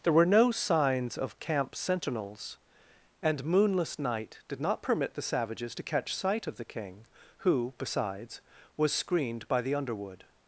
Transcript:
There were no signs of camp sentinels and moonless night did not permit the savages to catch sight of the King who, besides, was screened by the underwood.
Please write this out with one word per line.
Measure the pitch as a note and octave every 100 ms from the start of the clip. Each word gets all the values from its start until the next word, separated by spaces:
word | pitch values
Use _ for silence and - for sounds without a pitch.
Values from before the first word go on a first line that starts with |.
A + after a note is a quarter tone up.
There | -
were | D#3
no | E3+ G#3 B3
signs | A3 - D#3+ C#3 C3 B2 -
of | B2+ -
camp | - D3 C3
sentinels | - - F#3 - A#2+ G2+ G#2+ - - _ _ _ - _ _
and | D#3 D3
moonless | C#3 F#3 G#3 F#3 E3 -
night | C3+ A2+ A2 - -
did | B2+
not | D#3 G#3+
permit | - G3 C#3+
the | -
savages | - C3+ A2 A2 A#2
to | -
catch | - C#3+ -
sight | - F#3+ A3 E3+
of | A2
the |
King | A#2+ A#2+ G2 F#2+ A2+ - - _
who, | F#3 C#3 A#2+ -
besides, | B2+ C#3+ G#2+ G2 A#2 - _ - - -
was | D3+
screened | - - F3 B2+ A#2 -
by | B2+
the | A#2+
underwood. | C#3+ C3 G#2+ G2 F#2+ - _